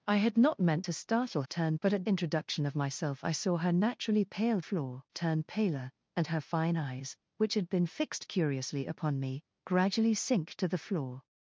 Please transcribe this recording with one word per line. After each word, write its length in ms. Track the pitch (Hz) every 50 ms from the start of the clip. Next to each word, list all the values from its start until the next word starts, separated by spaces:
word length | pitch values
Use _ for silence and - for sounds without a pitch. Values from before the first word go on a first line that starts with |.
| _
I 100 | - 208
had 200 | 202 208 233 220
not 220 | 226 240 302 - -
meant 260 | 185 170 156 165 185
to 80 | -
startle 500 | 165 - - - 226 233 254 240 - 151 131 -
turn, 280 | - 170 165 160 156 156
but 120 | - 196
at 140 | 208 196 180
introduction 600 | 220 196 175 180 151 156 156 147 - - - 147
of 80 | 143 139
myself 500 | 151 143 139 - - 170 147 139 - -
I 60 | 165
saw 260 | 156 - - 190 175
her 160 | 165 170 180
naturally 520 | 175 180 202 226 240 - - - 214 214 202
pale 360 | - - 196 220 233 226 190
floor 440 | - - 208 170 139 127 123 131 - _ _
turn 280 | - 170 165 160 156 156
paler, 480 | - - 214 214 190 151 135 123 131 _ _ _ _ _
and 100 | 180 160 -
her 120 | 165 160
fine 360 | - - - 160 160 165 170
eyes, 400 | 165 147 131 127 127 131 - - _ _ _ _ _
which 160 | 214 214 -
had 160 | 214 180 -
been 160 | - 180 175
fixed 420 | 165 - - 302 - - - - -
curiously 580 | - 196 165 147 139 131 131 - - 139 135
upon 320 | - 160 - - 151 143 135
me, 240 | 135 131 131 143 _ _ _ _ _
gradually 500 | - 185 185 185 196 - 226 220 226 220
sink 400 | - - - 262 190 156 - -
to 120 | - 190 170
the 100 | 180 170
floor. 440 | - - 202 165 135 127 123 135 _ _ _ _